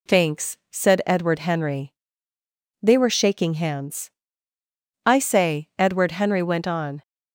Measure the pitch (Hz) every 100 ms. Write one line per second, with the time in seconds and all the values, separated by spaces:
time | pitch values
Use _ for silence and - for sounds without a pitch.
0 | - 190 160 151 - - _ - 202 190
1 | - 185 170 160 160 170 156 139 135 _
2 | _ _ _ _ _ _ _ _ 202 254
3 | 247 - 202 196 170 160 165 143 143 -
4 | - _ _ _ _ _ _ _ _ _
5 | 226 269 - 208 170 151 156 - 190 185
6 | 180 165 208 196 175 170 175 170 147 143
7 | _ _ _